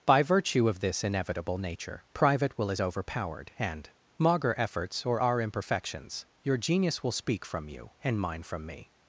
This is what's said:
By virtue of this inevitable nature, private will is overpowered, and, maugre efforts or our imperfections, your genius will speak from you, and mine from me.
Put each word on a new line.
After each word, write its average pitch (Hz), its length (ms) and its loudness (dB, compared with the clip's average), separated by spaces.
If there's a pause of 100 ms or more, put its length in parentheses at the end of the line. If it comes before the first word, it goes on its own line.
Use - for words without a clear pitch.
By 139 160 8
virtue 143 440 4
of 95 120 2
this 92 240 0
inevitable 92 560 -2
nature, - 440 -6 (100)
private 139 440 4
will 104 140 0
is 95 100 0
overpowered, 92 800 -4
and, 80 300 -4 (280)
maugre 160 400 2
efforts 95 480 -4
or 120 140 2
our 123 220 2
imperfections, - 840 -4 (160)
your 135 140 2
genius 170 480 0
will 123 80 0
speak - 320 -2
from 78 240 -6
you, 62 240 -14 (100)
and 120 160 0
mine 85 260 -2
from 80 220 -8
me. 76 260 -14 (160)